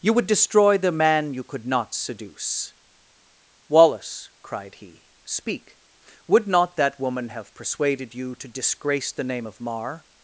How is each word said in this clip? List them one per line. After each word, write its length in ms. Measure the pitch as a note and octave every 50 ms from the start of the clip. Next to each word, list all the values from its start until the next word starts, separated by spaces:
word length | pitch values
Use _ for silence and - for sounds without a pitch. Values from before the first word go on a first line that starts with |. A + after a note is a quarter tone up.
| -
You 100 | G#3 A3+
would 120 | A#3+ G#3
destroy 540 | F#3 G#3+ - - - - G#3+ G#3 G3+ G3+ F#3+
the 120 | F3+ F3+
man 440 | D#3+ D#3 D#3 D#3 D#3 D#3 D3+ D3 C3+
you 80 | B2+ B2
could 220 | - - B2 A2
not 280 | B2 C3 B2 A2 - -
seduce! 800 | - - - A#2+ G2+ A2 F#2+ D2+ - - - - - - - _ _ _ _ _ _ _ _ _ _ _ _ _ _ _ _ _ _ _ _
Wallace!" 600 | D3 D#3+ E3 D#3 A#2+ G2+ - - - - - - _ _
cried 340 | - - - G#2 G2 G2+ -
he, 340 | - G#2 F2+ E2 - _ _ _ _ _
"speak. 540 | - - - _ A#3 F#3 A#2+ _ - _ _ _ _ _ _ _ - - _ _
Would 200 | - F#3 A3+ G#3+
not 280 | G3 F#3+ F3 F3 F3 -
that 220 | - C#3+ C#3 - -
woman 300 | C3 B2+ B2+ B2+ B2 A#2
have 240 | A#2+ A#2 G#2 - _
persuaded 640 | - A#2 - - - D3 C#3+ C#3 B2+ C3 A2+ A#2
you 180 | B2 B2+ B2+ B2+
to 120 | _ -
disgrace 640 | B2+ A2 C3+ B2 - - _ - D3 C#3+ C#3+ - -
the 120 | - - C3+
name 240 | B2+ B2+ B2 A#2
of 140 | A2 G2+ _
Mar? 460 | A#2+ A#2 A2+ A2+ A2 B2+ D#3 E3 _ _ _ _